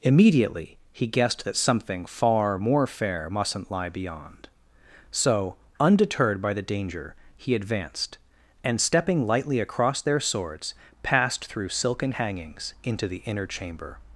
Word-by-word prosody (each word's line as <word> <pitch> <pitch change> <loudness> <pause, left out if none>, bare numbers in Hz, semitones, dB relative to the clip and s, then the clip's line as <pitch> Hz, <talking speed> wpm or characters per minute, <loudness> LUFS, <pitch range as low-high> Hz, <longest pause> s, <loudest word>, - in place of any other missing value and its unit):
Immediately 140 - +6
he 125 - -3
guessed 120 0 +1
that 100 - -5
something 100 -8 +1
far 105 -4 +2
more 130 +6 +3
fair 95 -9 -4
mustn't 100 -1 -3
lie 90 -2 -4
beyond; 80 -4 -11 0.6
so, 95 -2 +1 0.2
undeterred 145 - +4
by 105 0 0
the 105 - -4
danger, 95 -3 -6 0.2
he 125 - -2
advanced, 100 - -3 0.5
and 120 -4 0
stepping 165 - +3
lightly 125 +3 +1
across 120 +5 0
their 145 0 +2
swords - - -3 0.3
passed - - +2
through 95 -4 -6
silken 125 +2 -1
hangings 95 - -5
into 110 -3 -3
the 90 -1 -9
inner 100 -4 -4
chamber. 85 -4 -10
105 Hz, 135 wpm, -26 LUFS, 95-125 Hz, 0.6 s, Immediately